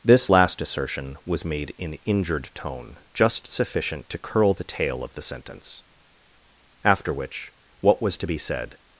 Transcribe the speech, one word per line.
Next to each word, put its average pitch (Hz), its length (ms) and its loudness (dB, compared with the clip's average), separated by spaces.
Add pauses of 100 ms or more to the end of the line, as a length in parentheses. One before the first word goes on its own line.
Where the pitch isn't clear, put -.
This 120 300 6
last 92 320 6
assertion 69 640 -6
was 87 200 -2
made 73 340 -6
in 78 260 -8
injured 85 500 0
tone, 64 440 -10 (160)
just - 360 2
sufficient - 600 -4
to - 80 -8
curl 107 340 2
the - 120 -2
tail 65 380 -4
of 60 120 -10
the - 80 -10
sentence. - 640 -12 (1000)
After - 300 2
which, - 380 -10 (280)
what 101 220 4
was 101 160 -2
to - 80 -4
be 80 100 -2
said? 64 400 -6 (240)